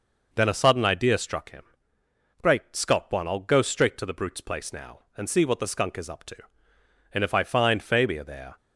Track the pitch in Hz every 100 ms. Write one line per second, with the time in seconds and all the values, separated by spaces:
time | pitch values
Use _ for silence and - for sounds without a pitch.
0 | _ _ _ - 110 101 131 127 104 90
1 | 123 107 - 82 - - _ _ _ _
2 | _ _ _ _ 175 131 _ - - 104
3 | - 98 85 98 98 143 120 - 131 -
4 | 92 90 92 - - 82 - - - 120
5 | _ - 101 185 147 117 104 - 95 -
6 | 82 78 - - - _ _ _ _ _
7 | _ 101 101 104 90 127 117 110 - 117
8 | 127 78 71 69 65 - _